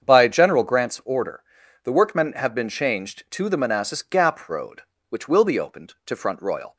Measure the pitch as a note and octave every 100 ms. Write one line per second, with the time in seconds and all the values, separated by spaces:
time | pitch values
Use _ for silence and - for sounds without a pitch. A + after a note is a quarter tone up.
0 | - C3 A#2+ - F#3 D3+ - B2 A#2+ -
1 | - C3 A2 - _ _ _ _ - C#3
2 | G3+ F3 D#3 - B2+ A2+ A2+ - C#3 G2+
3 | G2 - _ - G3+ F3 B2 G#2 G#2 D3+
4 | - F#3 E3 - - D#2+ - - _ _
5 | _ A2+ - F3+ G#3+ A2+ D2+ - D#2+ _
6 | - B2 G#2 F2+ F#2+ D#2 -